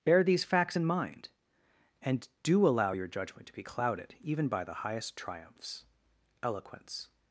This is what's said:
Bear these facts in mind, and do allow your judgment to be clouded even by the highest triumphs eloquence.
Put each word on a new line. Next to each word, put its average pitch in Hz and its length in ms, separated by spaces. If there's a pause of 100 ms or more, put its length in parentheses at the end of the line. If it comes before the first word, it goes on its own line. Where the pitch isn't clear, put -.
Bear 180 200
these 180 200
facts 180 340
in 165 100
mind, 127 440 (720)
and 131 260 (160)
do 190 220
allow 113 280
your 92 160
judgment - 400
to - 40
be 98 120
clouded - 580
even 151 260
by 104 160
the 87 120
highest 110 420
triumphs - 680 (580)
eloquence. - 680 (220)